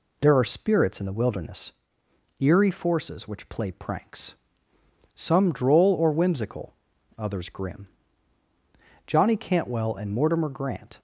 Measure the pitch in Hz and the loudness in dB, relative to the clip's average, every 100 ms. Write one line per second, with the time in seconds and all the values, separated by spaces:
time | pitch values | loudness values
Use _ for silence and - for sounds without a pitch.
0 | _ _ 147 139 120 - - 214 101 - | _ _ 4 4 2 -2 0 2 2 0
1 | 98 101 123 101 78 - - _ _ _ | -6 0 0 0 -8 -10 -14 _ _ _
2 | _ _ _ _ 135 180 202 180 175 165 | _ _ _ _ 2 4 4 0 -2 -2
3 | - 80 - 101 - - 101 - - 92 | -4 -10 -10 -12 -10 -6 -6 -6 -8 -8
4 | - - - - _ _ _ _ _ _ | -8 -10 -10 -12 _ _ _ _ _ _
5 | _ - - 170 196 139 127 156 190 170 | _ -10 2 4 4 2 4 6 6 4
6 | 165 151 180 143 110 - - _ _ _ | 0 2 0 0 -4 -8 -14 _ _ _
7 | _ - 107 98 85 - 92 - 98 _ | _ -8 -4 -4 -6 -8 -8 -8 -20 _
8 | _ _ _ _ _ _ _ _ _ _ | _ _ _ _ _ _ _ _ _ _
9 | - 156 214 220 - 180 - 120 113 - | 0 2 2 0 0 -2 0 -2 -2 -4
10 | 104 107 151 165 156 131 135 98 104 - | -4 -2 0 0 -2 -4 -6 -6 -12 -20